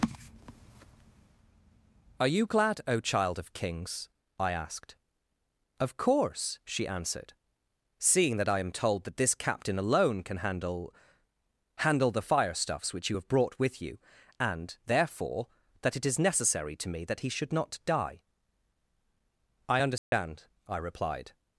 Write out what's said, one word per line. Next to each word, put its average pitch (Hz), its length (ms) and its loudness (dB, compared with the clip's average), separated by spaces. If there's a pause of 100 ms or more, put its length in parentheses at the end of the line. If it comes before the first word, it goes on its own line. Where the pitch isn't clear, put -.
(2250)
"Are 127 80 2
you 185 180 2
glad, 214 420 0
O 120 120 2
Child 95 400 2
of - 140 -12
Kings?" - 560 -6 (300)
I 92 120 2
asked. - 440 -8 (840)
"Of 131 180 -2
course," - 680 0
she - 220 -4
answered, - 460 -6 (640)
"seeing 147 400 4
that 101 120 2
I 98 100 2
am 90 120 -2
told 104 340 2
that - 120 -10
this 127 180 4
captain - 440 -2
alone 113 440 2
can 98 140 -6
handle 90 560 -4 (840)
handle 135 360 4
the 107 160 -2
firestuffs 92 640 0
which 90 180 -6
you - 60 0
have 95 160 -4
brought 131 300 2
with 127 240 -2
you, 69 160 -8 (420)
and, 87 460 -2
therefore, 117 600 0 (360)
that 131 120 0
it 135 120 -2
is 135 120 2
necessary 92 560 0
to - 140 -6
me 85 160 -4
that - 160 -4
he 131 80 -2
should - 240 -4
not - 320 -2
die." 113 360 0 (1500)
"I 127 140 4
understand," 110 640 0 (220)
I 95 100 -4
replied. 82 560 -6 (260)